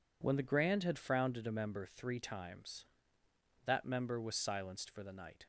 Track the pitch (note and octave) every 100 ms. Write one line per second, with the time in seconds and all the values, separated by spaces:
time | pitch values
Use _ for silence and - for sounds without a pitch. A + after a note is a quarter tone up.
0 | _ _ C3 C#3 C3+ D3 E3 G3+ F3 D#3
1 | - C3 C3 A#2+ A2+ A2 G#2+ G2+ F#2 -
2 | B2 B2 - G2+ F2 F#2+ - - - _
3 | _ _ _ _ _ _ - C3 - B2+
4 | B2 A#2+ A2+ - - G2+ F#2+ F#2 - -
5 | G2 F#2+ E2+ -